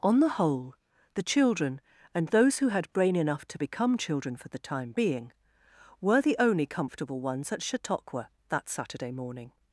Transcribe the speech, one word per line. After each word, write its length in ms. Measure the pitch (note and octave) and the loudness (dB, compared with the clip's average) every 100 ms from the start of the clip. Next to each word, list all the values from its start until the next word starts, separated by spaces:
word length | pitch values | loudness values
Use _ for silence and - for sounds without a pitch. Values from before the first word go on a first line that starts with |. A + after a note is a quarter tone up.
On 160 | F#3+ B3 | 4 4
the 100 | D#4 | 4
whole, 440 | C#4 E3 C3 B2+ - _ _ _ | 4 2 0 -4 -18 _ _ _
the 80 | - | -6
children, 580 | F3+ C#4+ C4 G#3 C#3 C3+ _ _ - | 0 4 4 2 -2 -4 _ _ -6
and 140 | F3 D#3+ | -2 2
those 280 | A3 C4 - | 6 4 4
who 120 | C4+ | 0
had 220 | G3 - | 0 -2
brain 240 | F#3+ F#3 | 2 4
enough 300 | F3+ D3+ D3 | 4 0 -2
to 140 | - - | -8 -8
become 380 | D3 - B3 B3 | -6 0 0 0
children 380 | - C#3+ C3 | -2 -4 -4
for 140 | B2 - | -10 -12
the 80 | - | -14
time 380 | - C#3 B2 | -8 -8 -4
being, 380 | A#2 A3 B2+ A#2 _ _ _ _ - - _ | -2 0 -2 -8 _ _ _ _ -20 -20 _
were 220 | F#3+ B3+ | 2 4
the 160 | D4+ - | 4 2
only 260 | A#3+ F#3 | 2 2
comfortable 540 | D3 - C3+ - C#3 C3 | 0 -2 -6 -6 -8 -6
ones 320 | C3 C3 C#3+ | -4 -4 -4
at 100 | F#3+ | -6
Chautauqua 680 | - B3 - G3 - C3 - _ _ | -4 -6 -4 -6 -4 -10 -10 _ _
that 220 | D3+ - | -6 -4
Saturday 420 | - B2 - B2 | -8 -8 -8 -10
morning. 400 | B2+ B2 B2 A#2+ _ _ | -8 -10 -12 -16 _ _